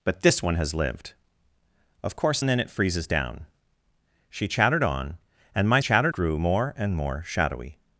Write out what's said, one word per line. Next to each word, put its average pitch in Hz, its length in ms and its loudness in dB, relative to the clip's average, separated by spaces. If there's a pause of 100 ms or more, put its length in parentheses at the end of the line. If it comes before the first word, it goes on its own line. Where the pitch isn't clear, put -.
But - 180 -2
this 131 200 4
one 87 140 0
has 80 180 -2
lived. 76 400 -4 (880)
Of - 120 -6
course 151 280 0
and 135 100 0
then 127 120 2
it - 100 -6
freezes 87 360 -2
down." 67 380 -4 (840)
She 101 180 -4
chattered 135 340 2
on, 69 360 -2 (360)
and 98 140 2
my 131 120 4
chattered 131 340 2
grew 82 280 0
more 92 400 0
and 101 180 -2
more 71 300 -4
shadowy. 65 520 -4 (240)